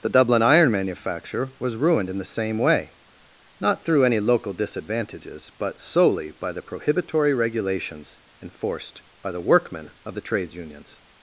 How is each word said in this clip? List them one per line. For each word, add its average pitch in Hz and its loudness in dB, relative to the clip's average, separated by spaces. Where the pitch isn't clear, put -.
The 113 -2
Dublin 117 4
iron 139 6
manufacture 98 -4
was 120 -2
ruined 120 2
in 95 -4
the 95 -4
same 110 -4
way; 117 2
not 196 -2
through 151 4
any 117 2
local 107 0
disadvantages, 90 -6
but 98 -4
solely 98 2
by 90 -6
the 87 -6
prohibitory 151 0
regulations 95 -2
enforced - -6
by 95 -6
the 87 -6
workmen 95 2
of 101 -10
the 101 -6
Trades 90 -4
Unions. 76 -14